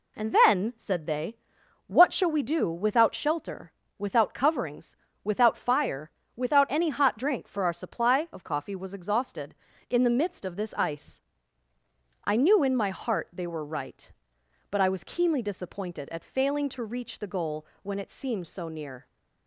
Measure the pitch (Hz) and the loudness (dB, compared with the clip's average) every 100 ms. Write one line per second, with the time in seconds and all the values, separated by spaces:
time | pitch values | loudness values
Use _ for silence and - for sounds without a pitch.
0 | _ - 220 359 440 190 214 - - 180 | _ -6 0 4 6 4 -2 -6 -4 -4
1 | 151 151 170 - _ _ _ _ _ 220 | -2 -4 -4 -8 _ _ _ _ _ 6
2 | 359 - 349 302 233 320 190 170 208 233 | 6 6 0 0 0 0 0 0 0 4
3 | 226 - 294 330 - 151 170 _ _ _ | 4 2 -2 -2 -4 -10 -14 _ _ _
4 | 196 240 208 - 285 320 156 151 - - | 0 2 2 2 2 2 -4 -6 -14 -18
5 | _ _ - 196 240 - - 269 240 135 | _ _ -4 4 4 4 0 0 0 -4
6 | 151 _ _ - 247 285 277 302 339 233 | -8 _ _ -6 2 4 4 2 0 2
7 | 277 - 262 226 - - 180 170 175 - | 0 2 -2 -2 -6 -2 -2 -2 -10 0
8 | 233 269 330 185 - 147 175 190 185 190 | 2 2 0 -12 -4 -4 -4 -8 -6 -8
9 | 175 214 262 - 143 - _ _ _ 240 | -2 -2 -2 -8 -10 -12 _ _ _ 2
10 | 247 240 359 - 190 175 214 - 180 147 | 4 4 0 -2 -8 -6 -6 -2 -2 -2
11 | - - _ _ _ _ _ _ _ _ | -10 -14 _ _ _ _ _ _ _ _
12 | _ _ - 220 294 415 269 254 202 180 | _ _ -2 2 4 6 4 2 0 -2
13 | - 190 - 180 175 165 147 151 135 - | -2 -2 -2 -8 -6 -4 -4 -6 -6 -12
14 | - - _ _ _ _ _ 202 190 190 | -20 -20 _ _ _ _ _ 0 2 0
15 | - - 349 294 202 190 180 - 185 175 | -6 0 2 2 -2 -6 -8 -6 -6 -6
16 | 139 170 - 262 269 294 285 - 220 240 | -8 -10 -6 -2 0 0 -4 -4 -6 -6
17 | 240 - 196 185 160 151 _ _ 196 196 | -8 -10 -6 -4 -2 -4 _ _ -6 -6
18 | - - 269 208 175 - 165 160 143 127 | -6 -8 -4 -4 -4 -8 -6 -6 -8 -10
19 | _ _ _ _ | _ _ _ _